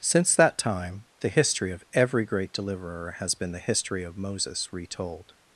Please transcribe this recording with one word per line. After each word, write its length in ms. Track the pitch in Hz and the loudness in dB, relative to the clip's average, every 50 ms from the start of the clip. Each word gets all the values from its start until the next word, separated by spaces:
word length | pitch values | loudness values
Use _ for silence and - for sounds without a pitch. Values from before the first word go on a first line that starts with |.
| - | 0
Since 320 | - - 170 175 - - | 4 4 6 6 6 6
that 220 | - 170 - - | 8 6 6 6
time 480 | - - 120 101 90 90 90 92 101 107 _ _ _ | 0 -2 -2 -2 -2 -4 -6 -8 -12 -14 _ _ _
the 100 | - - | -4 2
history 420 | - 156 143 - - - 98 92 | 4 4 4 4 2 0 -2 -4
of 140 | 90 85 - _ - | -4 -8 -12 _ 4
every 320 | 131 127 127 139 120 110 | 4 4 4 4 0 0
great 260 | - 110 98 95 87 | 2 0 -2 -2 -2
deliverer 680 | - - 101 98 98 92 92 85 85 85 85 87 90 - | -4 -6 -4 -4 -4 -6 -6 -8 -8 -8 -8 -8 -8 -6
has 160 | 98 90 - | -4 -4 -2
been 160 | - 95 87 | -4 -4 -6
the 80 | 87 87 | -6 -4
history 440 | - - 110 - - - 101 92 90 | -2 0 0 0 0 -2 -6 -6 -6
of 140 | 87 85 | -8 -8
Moses 560 | 98 95 98 101 95 - 65 - - - - - | -8 -6 -6 -4 -4 -6 -6 -6 -8 -8 -8 -8
retold. 600 | 90 87 - - - 95 87 82 80 - - - _ _ _ _ | -10 -10 -8 -8 -6 -6 -6 -6 -10 -14 -20 -20 _ _ _ _